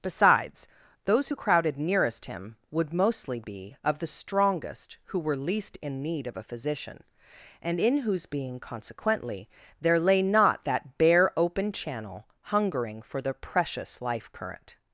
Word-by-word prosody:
Besides, - - +4 0.4
those 235 +8 +3
who 290 - -3
crowded 170 - +2
nearest 150 - +1
him 100 +4 -9
would 160 0 -1
mostly 185 - 0
be 100 +1 -12
of 150 0 0
the 165 - -4
strongest 195 +1 0
who 185 - -3
were 155 -3 -1
least 190 +10 -2
in 135 -3 -7
need 150 -3 -4
of 120 - -8
a - - -7
physician, 130 +5 -6 0.6
and 170 +1 -2
in 250 +6 +4
whose 200 - -1
being 130 -3 -6
consequently 120 - -4 0.3
there 170 0 +5
lay 190 +3 +5
not 210 +2 +5
that 140 -1 -3
bare 170 +3 +6
open 195 +5 0
channel 110 - -6 0.2
hungering 130 - -1
for 135 +3 -7
the 135 0 -2
precious 175 -1 -2
life 120 -2 -4
current. - - -11
160 Hz, 155 wpm, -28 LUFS, 125-190 Hz, 0.6 s, bare